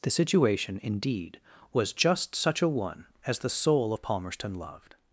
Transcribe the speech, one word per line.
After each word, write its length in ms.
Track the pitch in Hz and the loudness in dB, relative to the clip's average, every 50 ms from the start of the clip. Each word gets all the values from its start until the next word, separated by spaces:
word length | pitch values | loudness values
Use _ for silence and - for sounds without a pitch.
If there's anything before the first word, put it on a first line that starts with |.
| - | 0
The 60 | 143 | 0
situation, 680 | - - 170 - - 185 139 107 101 - - - 98 98 | 2 2 2 4 4 4 6 4 2 0 -2 -6 -6 -6
indeed, 580 | - 120 104 101 - 135 123 98 85 82 - - _ - - - - _ - | -4 -4 -4 -2 -2 -2 -2 -2 -6 -8 -14 -20 _ -20 -20 -20 -20 _ 0
was 200 | 127 107 - - | 0 0 0 0
just 420 | - - 165 180 - - - - | 2 4 4 4 2 -2 -6 -4
such 260 | - - 165 156 - | 0 0 0 2 2
a 60 | 175 | 0
one 380 | 165 147 123 98 87 - - - _ _ _ - | 0 0 0 -4 -4 -6 -10 -16 _ _ _ -4
as 140 | - 120 - | -4 -4 -2
the 100 | - 120 | -2 -2
soul 440 | - - - 160 151 139 113 110 | -2 2 2 4 4 4 2 0
of 100 | 110 - | -2 -4
Palmerston 540 | - - 107 95 92 90 - - - 104 95 | -2 -2 -2 -2 -2 -6 -8 -8 -8 -6 -6
loved. 400 | 90 82 80 67 - _ - - _ _ _ | -8 -8 -12 -14 -16 _ -20 -20 _ _ _